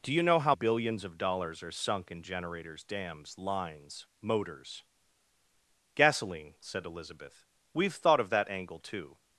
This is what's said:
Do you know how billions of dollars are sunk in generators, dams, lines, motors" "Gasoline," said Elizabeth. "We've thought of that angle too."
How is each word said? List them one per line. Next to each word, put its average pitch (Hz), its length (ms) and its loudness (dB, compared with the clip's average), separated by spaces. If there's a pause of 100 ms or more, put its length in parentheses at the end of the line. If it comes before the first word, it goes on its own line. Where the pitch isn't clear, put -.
Do - 80 -6
you 165 120 2
know 170 160 6
how 143 160 6
billions 113 520 2
of 87 140 -10
dollars 92 460 -2
are 85 80 -8
sunk 101 400 -4
in 87 100 -10
generators, 85 640 -8
dams, 85 540 -8
lines, 90 680 -6 (160)
motors" 101 640 -2 (1120)
"Gasoline," 92 680 2
said - 240 -8
Elizabeth. 80 640 -14 (260)
"We've 185 220 -2
thought 156 260 6
of 98 80 0
that 104 220 2
angle 92 320 -8
too." 76 380 -10 (200)